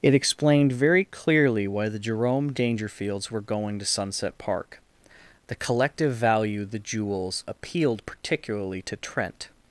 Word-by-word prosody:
It 140 - +7
explained 145 0 +5
very 155 +9 +5
clearly 140 - +3
why 105 +2 -1
the 110 0 -7
Jerome 125 +6 0
Dangerfields 105 -4 -2
were 110 -2 -5
going 105 0 -4
to 100 - -9
Sunset 100 0 -1
Park. - - -5 0.7
The - - -7
collective 135 +3 +1
value 110 -3 +2
the 110 +3 -8
jewels 100 -4 -4
appealed 145 -11 -2
particularly 95 -3 -4
to - - -7
Trent. - - -6
110 Hz, 135 wpm, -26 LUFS, 105-135 Hz, 0.7 s, It